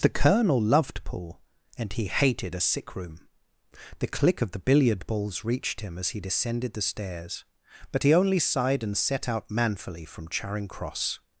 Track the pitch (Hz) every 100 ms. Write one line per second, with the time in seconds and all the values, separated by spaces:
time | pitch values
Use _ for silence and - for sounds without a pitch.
0 | 143 - 147 220 214 127 107 143 - -
1 | - 98 85 - _ _ _ - 107 -
2 | 104 - 139 120 90 90 - - - -
3 | 90 80 _ _ _ _ _ - - -
4 | 120 - 156 - 107 95 - 143 127 98
5 | - 107 104 92 107 127 - - 101 85
6 | 92 110 92 - 120 120 120 104 - -
7 | 98 87 85 - _ _ _ - - -
8 | 139 165 196 190 - 139 127 135 107 101
9 | - 135 - 113 - 107 117 101 - 85
10 | 80 - 82 - 98 104 101 - 78 -
11 | - - _ _